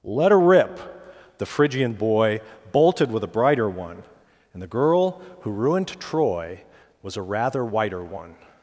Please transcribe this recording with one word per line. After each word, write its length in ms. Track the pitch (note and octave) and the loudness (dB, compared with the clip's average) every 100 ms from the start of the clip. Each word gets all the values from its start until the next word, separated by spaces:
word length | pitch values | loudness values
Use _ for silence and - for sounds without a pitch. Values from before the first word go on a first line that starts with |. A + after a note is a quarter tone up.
Let 280 | - A2+ F3+ | -6 0 4
her 80 | G3+ | 6
rip! 400 | F3 F#3 G#2 - - - - - - _ | 8 6 4 -6 -16 -18 -20 -20 -20 _
the 80 | |
Phrygian 480 | G2 - D3 C3 B2+ | -8 0 0 2 -2
boy 480 | G#2 A2 G#2+ A2 G#2+ - - - | -2 0 2 2 0 -8 -20 -2
Bolted 400 | D3 E3 F3+ C#3 | 4 4 4 -2
with 100 | A2 | 0
a 120 | F#2+ | -4
brighter 360 | G#2+ B2+ C#3 G#2+ | 0 2 2 0
one; 320 | F#2 F2 F2+ - _ _ _ _ | -4 -12 -16 -20 _ _ _ _
And 80 | F2+ | -16
the 60 | F2+ | -8
girl 560 | A2 D3 F3 F#3 F3+ - - | -2 2 2 0 -4 -20 -12
who 100 | A2+ | -10
ruined 380 | G2+ B2+ F#3 F#3 - | -2 0 0 -4 -10
Troy 640 | - D#3+ C#3 F2 E2 F#2 - _ _ _ | -6 -2 -2 -2 -8 -14 -20 _ _ _
Was 140 | G2 G#2 | -12 -10
a 60 | |
rather 420 | F#2 G#2 B2+ C3+ | -6 -4 -2 -4
whiter 400 | A#2 G#2+ G#2+ F#2 | -4 -2 -4 -6
one. 320 | F2 F2 E2+ E2 - _ | -12 -14 -16 -20 -20 _